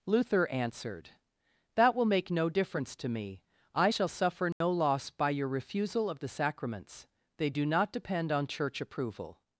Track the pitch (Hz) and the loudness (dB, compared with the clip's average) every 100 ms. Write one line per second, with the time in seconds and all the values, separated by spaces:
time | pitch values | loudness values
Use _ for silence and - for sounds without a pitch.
0 | - 220 247 196 175 131 120 - 117 90 | 2 2 4 2 2 0 -2 -4 -10 -10
1 | - - _ _ _ _ _ - 240 233 | -14 -20 _ _ _ _ _ 4 4 4
2 | 226 196 180 170 165 175 185 156 127 - | 2 2 2 0 2 0 0 -2 -6 -6
3 | 131 113 101 95 _ _ _ 143 190 - | -4 -4 -6 -10 _ _ _ 2 2 2
4 | 180 - 180 - 175 - 170 175 151 135 | -2 0 -2 0 -2 0 0 2 2 2
5 | - - 147 143 135 131 - 202 208 233 | -2 -2 0 0 -2 -4 -4 -4 -2 -2
6 | 214 151 135 - 147 - 127 107 - - | -2 -4 -8 -2 -2 -2 -6 -6 -10 -20
7 | - _ _ _ 151 143 147 160 208 170 | -20 _ _ _ -2 0 2 2 0 -4
8 | - 180 165 147 143 - 139 - - - | -4 -2 0 0 -2 -2 -4 -4 -8 -4
9 | 123 101 82 87 _ | -6 -6 -12 -12 _